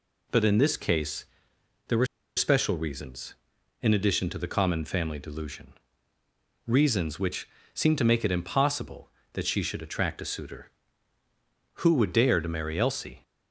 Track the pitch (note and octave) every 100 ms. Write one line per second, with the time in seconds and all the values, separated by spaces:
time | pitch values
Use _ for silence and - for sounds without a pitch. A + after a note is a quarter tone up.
0 | _ _ _ A#2 G#2 G#2 D3+ - - E2
1 | D2+ - - _ _ _ _ _ - A2+
2 | B2 _ _ - - C3+ - E2+ E2 C2+
3 | C#2 B1+ - - _ _ _ _ A#2 G#2
4 | G2+ - F2+ E2+ E2+ - F#2 E2 D#2+ F#2
5 | E2 D2 D2 D2+ D2 - C#2 - _ _
6 | _ _ _ _ _ _ - B2+ D3+ G#2+
7 | D#2+ D#2 F#2+ - - _ _ - D#3 D#3
8 | A#2 A#2 F#2 F2+ E2+ C3+ C#3+ - C#2+ C2+
9 | - _ _ - F2 G#2 F2 - - -
10 | F2 - C#2+ - C#2+ B1+ - _ _ _
11 | _ _ _ _ _ _ _ - E3 D3+
12 | G2 A2+ B2+ F#2 D#2+ D#2+ D#2 D#2+ B2+ -
13 | - - _ _ _